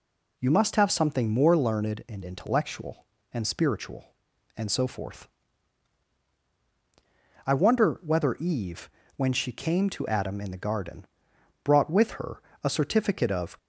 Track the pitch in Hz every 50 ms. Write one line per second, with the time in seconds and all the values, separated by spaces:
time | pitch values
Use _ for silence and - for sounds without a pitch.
0 | _ _ _ _ _ _ _ _ 123 127 151 196 220 - - 220 202 190 - -
1 | 156 151 - 135 117 110 107 120 139 165 175 165 131 113 110 107 107 107 107 107
2 | - - 107 101 92 90 92 - - - 117 143 156 - - - - 73 - -
3 | _ _ _ _ _ _ - 120 110 - - - 165 147 107 - - - - -
4 | - _ _ _ _ _ _ _ _ _ _ - 113 104 - - 127 127 - -
5 | - - - - - _ _ _ _ _ _ _ _ _ _ _ _ _ _ _
6 | _ _ _ _ _ _ _ _ _ _ _ _ _ _ _ _ _ _ _ _
7 | _ _ _ _ _ _ _ - - 143 139 135 170 220 247 240 226 165 131 -
8 | - 151 156 160 147 131 - - 160 180 170 127 98 90 85 - - - _ _
9 | _ _ _ - 135 131 127 - - 123 - - - 165 165 185 202 196 - -
10 | - - 110 104 98 95 98 101 104 98 92 92 - 107 110 107 90 - - -
11 | - _ _ _ _ _ _ _ _ _ _ _ _ - 147 147 - - 156 196
12 | 226 - - - - - - - _ _ - _ - 143 - - 143 - - 220
13 | - - 185 - 131 104 98 90 87 85 - _ _